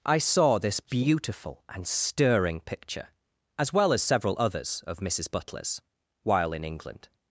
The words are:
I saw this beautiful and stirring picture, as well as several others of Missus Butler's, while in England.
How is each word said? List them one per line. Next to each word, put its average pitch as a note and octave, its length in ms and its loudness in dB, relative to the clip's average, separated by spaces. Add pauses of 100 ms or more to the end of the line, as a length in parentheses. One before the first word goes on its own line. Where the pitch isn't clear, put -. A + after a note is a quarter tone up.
I D3+ 120 2
saw D3+ 400 4
this G2+ 220 -2
beautiful C3 880 -2
and F#2 160 -10
stirring G2 760 0
picture, - 480 -10 (500)
as C#3+ 120 0
well F#3+ 220 4
as A#2 80 2
several A2+ 380 2
others F#2 480 -2
of E2+ 120 -6
Missus F2 280 -4
Butler's, - 520 -6 (440)
while F2 300 2
in D#2+ 100 -6
England. D#2+ 460 -10 (200)